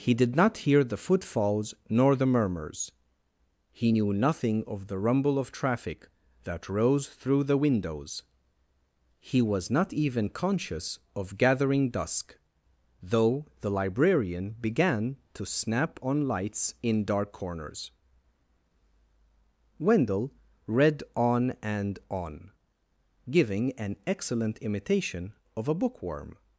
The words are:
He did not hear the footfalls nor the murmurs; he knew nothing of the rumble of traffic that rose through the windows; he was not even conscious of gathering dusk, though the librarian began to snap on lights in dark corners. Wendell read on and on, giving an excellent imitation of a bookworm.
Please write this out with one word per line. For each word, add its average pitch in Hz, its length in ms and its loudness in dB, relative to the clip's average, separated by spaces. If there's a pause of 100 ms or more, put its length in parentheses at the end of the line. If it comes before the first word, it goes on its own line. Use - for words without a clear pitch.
He 123 140 2
did 123 200 2
not 196 220 4
hear 143 260 4
the 120 140 -2
footfalls 107 760 0 (120)
nor 131 280 6
the 131 100 0
murmurs; 92 680 0 (800)
he 117 200 2
knew 107 240 2
nothing 110 520 0
of 98 220 -10
the 98 100 -6
rumble 135 400 2
of 131 140 -4
traffic - 560 -4 (380)
that 87 240 -8
rose 127 400 2
through 139 340 0
the 139 160 2
windows; 87 640 -2 (960)
he 127 220 0
was 101 280 0
not 165 220 0
even 123 380 0
conscious - 680 -4 (180)
of 98 180 -8
gathering 135 540 2
dusk, - 500 -6 (640)
though 113 440 2 (120)
the 107 100 -2
librarian 98 920 0
began 120 560 0 (160)
to 98 120 -8
snap - 560 -2
on 139 280 0
lights 101 520 -4
in 110 220 0
dark 104 300 -2
corners. 85 580 -8 (1900)
Wendell 139 520 2 (340)
read 143 380 2 (100)
on 120 480 2
and 101 460 -4
on, 90 440 -8 (800)
giving 127 440 0
an 101 240 -6 (100)
excellent 113 520 -2
imitation 101 720 -4 (240)
of 110 100 -4
a 160 60 0
bookworm. 85 640 -6 (220)